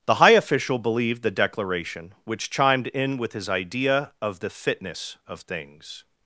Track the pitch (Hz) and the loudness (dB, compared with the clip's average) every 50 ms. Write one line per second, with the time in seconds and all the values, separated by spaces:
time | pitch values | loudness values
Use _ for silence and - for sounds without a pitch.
0 | _ - 113 107 160 202 226 208 - - 151 131 - - 131 120 107 120 113 120 | _ 2 6 8 8 8 8 8 6 2 0 0 0 -2 -2 0 0 0 0 2
1 | 120 113 120 120 117 107 95 117 104 98 - - 101 92 90 87 85 - - 87 | 0 0 -2 -2 -2 -2 2 2 0 0 0 -4 -4 -2 -2 -4 -4 -8 -10 -12
2 | 82 90 - _ _ 113 113 107 - - - - 139 135 135 131 117 131 - 139 | -14 -16 -20 _ _ -8 -8 -6 -6 -8 0 2 4 4 4 2 0 -4 -4 -4
3 | 135 135 135 127 117 107 - 110 95 98 95 92 95 87 90 127 131 135 135 139 | -4 -4 -4 -4 -6 -6 -6 -8 -4 -2 -2 -2 -2 -4 -6 -2 0 0 0 0
4 | 147 - _ _ 107 107 95 - - 98 - - - 143 - - 95 90 80 - | -2 -6 _ _ -6 -6 -6 -6 -8 -8 -8 -4 -4 -4 -4 -4 -8 -12 -10 -10
5 | - - - _ _ - 90 82 - _ 92 82 71 71 73 78 - - - - | -12 -14 -14 _ _ -16 -16 -16 -10 _ -10 -10 -10 -12 -20 -20 -20 -20 -20 -20
6 | _ _ _ _ _ | _ _ _ _ _